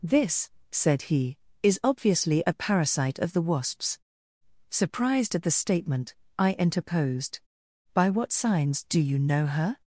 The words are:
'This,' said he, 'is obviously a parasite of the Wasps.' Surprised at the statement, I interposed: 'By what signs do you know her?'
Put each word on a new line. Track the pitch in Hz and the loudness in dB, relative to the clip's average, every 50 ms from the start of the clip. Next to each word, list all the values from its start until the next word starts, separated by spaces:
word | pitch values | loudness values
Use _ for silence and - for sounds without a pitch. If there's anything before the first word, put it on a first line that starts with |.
| 180 | 0
'This,' | 165 254 294 269 170 - - - - - - - _ | 2 2 2 2 2 -2 -4 -6 -8 -14 -20 -20 _
said | - - - 160 143 139 - | -8 0 2 2 0 0 0
he, | - 160 139 131 127 139 _ _ - - _ | 0 0 0 0 -2 -6 _ _ -20 -10 _
'is | - 202 185 - - | 2 2 2 4 0
obviously | 254 277 - - 214 180 - - 170 151 156 - | 0 0 2 0 0 2 2 0 0 0 2 2
a | 180 170 | 0 -2
parasite | - - - 208 185 156 147 - 151 131 135 - - | -2 -2 0 2 2 2 0 0 0 -2 -2 0 -2
of | - 170 - | -4 -2 0
the | 180 | -2
Wasps.' | 165 170 170 135 123 - - _ - - - _ _ _ _ _ _ _ _ _ _ - - - - _ | 0 0 -2 -2 -2 -6 -8 _ -8 -8 -8 _ _ _ _ _ _ _ _ _ _ -20 -20 -20 -16 _
Surprised | - - - - - - 240 254 269 269 233 - - | -2 -2 -2 -2 0 -2 0 0 2 0 0 -2 -4
at | 170 - | -2 -2
the | 170 | -2
statement, | 151 - - - 190 170 - - 135 127 123 - - _ - - _ - | -2 -2 0 0 0 0 0 -2 -2 -2 -4 -8 -12 _ -20 -16 _ 0
I | 190 190 190 | 0 0 2
interposed: | - 180 170 - 180 - - 170 170 147 131 127 127 135 - - - _ _ _ _ _ _ _ _ _ _ _ | 2 0 2 2 0 -4 -2 -2 0 0 0 -2 -4 -6 -8 -12 -16 _ _ _ _ _ _ _ _ _ _ _
'By | - 180 196 | 2 2 2
what | 190 226 240 - | 2 -2 -2 -2
signs | - - - 233 202 160 143 143 143 - - | -4 -2 0 2 2 2 2 0 -2 -4 -6
do | _ - 170 | _ 0 0
you | 151 139 139 139 | 2 2 0 0
know | 139 143 143 147 151 | 2 2 2 2 0
her?' | 143 143 156 156 196 277 _ _ _ _ _ | 0 0 -2 -2 -2 -4 _ _ _ _ _